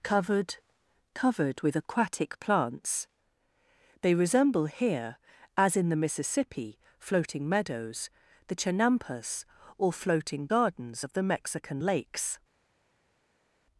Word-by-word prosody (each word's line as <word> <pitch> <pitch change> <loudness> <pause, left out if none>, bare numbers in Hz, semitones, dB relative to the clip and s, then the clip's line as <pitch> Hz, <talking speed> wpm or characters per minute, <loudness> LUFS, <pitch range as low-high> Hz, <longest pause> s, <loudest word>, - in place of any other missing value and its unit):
Covered 200 - +1 0.6
covered 175 - +1
with 150 -1 +1
aquatic 210 +9 -1
plants, - - 0 0.9
they 180 -2 +5
resemble 175 - +5
here, 150 - -2 0.4
as 195 -2 +6
in 185 -4 +3
the 160 - +2
Mississippi, 150 - -2 0.2
floating 160 -5 -1
meadows, 115 - -2 0.4
the - - -4
chinampas 185 - +1 0.3
or 190 -2 +3
floating 155 -4 -1
gardens 140 - 0
of 140 - -11
the 190 - 0
Mexican 160 -5 -3
lakes. 165 - -1
170 Hz, 100 wpm, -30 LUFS, 145-200 Hz, 0.9 s, as